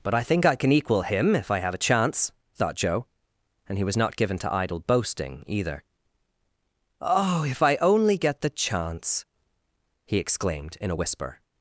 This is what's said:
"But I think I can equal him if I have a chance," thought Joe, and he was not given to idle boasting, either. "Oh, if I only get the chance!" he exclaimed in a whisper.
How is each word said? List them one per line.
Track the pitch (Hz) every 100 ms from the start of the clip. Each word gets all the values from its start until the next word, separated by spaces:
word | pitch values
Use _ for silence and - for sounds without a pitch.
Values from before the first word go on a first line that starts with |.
"But | 98
I | 117
think | 120 170
I | 175
can | 131 135
equal | 147 - 104
him | 90 98 165 180
if | -
I | 98
have | 90
a | 90
chance," | - 120 120 - - _ _
thought | - 90
Joe, | - 90 87 - _ _ _ _ _ -
and | 101
he |
was | 98 104
not | 113 -
given | 104 92
to | -
idle | 95 92 85
boasting, | - 123 110 - 67 69 -
either. | 104 85 71 _ _ _ _ _ _ _ _ _ _ _ _
"Oh, | - 190 196 170
if | 151 127
I | 147 143
only | 170 214 214 190
get | 151 143
the | 151
chance!" | - - 92 82 82 - - - _ _ _ _ _ _ _
he | _ 101
exclaimed | 82 - 95 76 78 -
in | 101
a |
whisper. | 85 85 - 65 - _ _